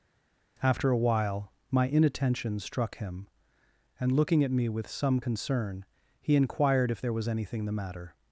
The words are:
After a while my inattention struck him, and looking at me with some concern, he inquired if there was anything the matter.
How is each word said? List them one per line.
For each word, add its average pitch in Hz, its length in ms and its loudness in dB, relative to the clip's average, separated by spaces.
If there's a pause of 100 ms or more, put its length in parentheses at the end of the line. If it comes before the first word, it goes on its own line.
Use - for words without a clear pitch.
(600)
After 131 280 2
a 123 80 2
while 107 540 0 (180)
my 127 180 2
inattention 131 680 2
struck - 380 -4
him, 95 320 -8 (720)
and 127 120 0
looking 151 320 4
at 131 60 0
me 123 180 2
with 110 200 -4
some 131 320 0
concern, 113 680 -4 (380)
he 147 160 2
inquired 135 540 2
if 117 100 -4
there 120 140 -4
was 113 140 -2
anything 110 380 -4
the 104 80 -4
matter. 90 420 -8 (160)